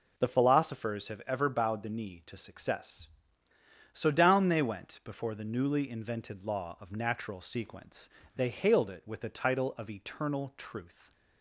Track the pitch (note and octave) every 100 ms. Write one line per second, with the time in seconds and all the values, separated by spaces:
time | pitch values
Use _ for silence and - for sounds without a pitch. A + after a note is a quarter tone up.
0 | _ _ A#2+ - B2 C#3 E3 C3+ A2 G#2
1 | - G#2+ - B2+ C#3+ A#2+ A2+ A2 G#2+ A2
2 | G#2 F2 - - - - - G#2 - -
3 | - - _ _ _ _ _ - - -
4 | D#3 D3 F3 G3 F#3 D#3+ B2+ F#2+ F#2+ -
5 | - - A2+ G#2 G#2+ A#2+ C#3 D3 C3+ A#2
6 | A2 A2+ - G2 G2+ G2+ E2+ - F2+ G#2
7 | A#2 A#2 - F#2 - A#2+ G#2+ F#2 - -
8 | - - - - B2+ - G3+ A3 G2+ F2+
9 | - A2 A2 - C3 C3 C3 - G#2+ G2+
10 | - - D3 C#3+ C#3 - - G#2+ F2 _
11 | - _ _ _